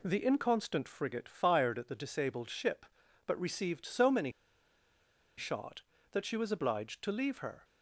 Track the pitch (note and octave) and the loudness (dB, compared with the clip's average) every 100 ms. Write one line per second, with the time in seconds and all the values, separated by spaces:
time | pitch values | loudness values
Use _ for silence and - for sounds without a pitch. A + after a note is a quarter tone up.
0 | F3+ G3+ B3+ C#4 B3 A3+ - D#3 B2+ - | 0 0 2 2 4 2 2 -4 -4 -6
1 | C3 B2 - - F3+ E3 B2+ A#2 A#2+ A2 | -4 -4 -10 2 4 6 4 0 -6 -8
2 | C#3+ - C3+ B2 A#2 - - - - _ | -6 -2 -2 -4 -8 -2 -2 -2 -12 _
3 | _ _ - E3+ F3+ - F3+ D#3+ - - | _ _ -4 -2 -2 -2 -4 -4 -6 4
4 | B3+ C4 C#3+ - _ _ _ _ _ _ | 6 6 0 -6 _ _ _ _ _ _
5 | _ _ _ - - A2+ - - _ _ | _ _ _ -14 -6 -6 -6 -14 _ _
6 | _ G3 - A3+ A3 G#3 B2+ G#2+ G#2+ - | _ -6 -4 -4 -2 2 2 0 -4 -6
7 | - G#3 C#4 - A#2+ - _ _ | -6 -2 -2 -2 -8 -8 _ _